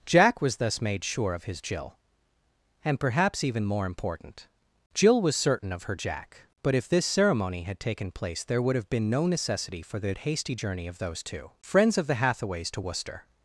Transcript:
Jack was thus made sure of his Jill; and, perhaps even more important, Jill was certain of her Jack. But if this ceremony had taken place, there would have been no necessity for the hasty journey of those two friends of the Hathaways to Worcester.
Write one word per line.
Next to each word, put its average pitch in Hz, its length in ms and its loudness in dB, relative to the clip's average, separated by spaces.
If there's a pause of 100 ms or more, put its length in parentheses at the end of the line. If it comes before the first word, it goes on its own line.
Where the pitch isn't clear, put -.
Jack 196 360 6
was 135 160 0
thus 113 240 -2
made 101 220 -2
sure 98 300 -2
of 85 120 -8
his 90 160 -8
Jill; - 360 -8 (840)
and, 147 160 0
perhaps 151 440 2
even 113 220 0
more 101 200 0
important, 85 600 -8 (460)
Jill 226 280 6
was 160 140 2
certain 110 360 0
of 92 120 -6
her 101 120 -2
Jack. - 500 -6 (180)
But 135 140 2
if 123 140 -2
this 175 160 4
ceremony 101 580 2
had 95 160 -8
taken 104 320 -4
place, 85 320 -6
there 123 180 0
would 127 140 2
have 110 140 -4
been 110 200 0
no 143 180 2
necessity 104 540 -2
for - 160 -10
the 98 160 -2
hasty 147 420 -4
journey 92 340 -4
of 87 100 -10
those 85 240 -6
two - 380 -12
friends 208 380 4
of 156 100 -2
the 147 80 2
Hathaways 107 560 0
to 104 100 -6
Worcester. - 460 -8 (180)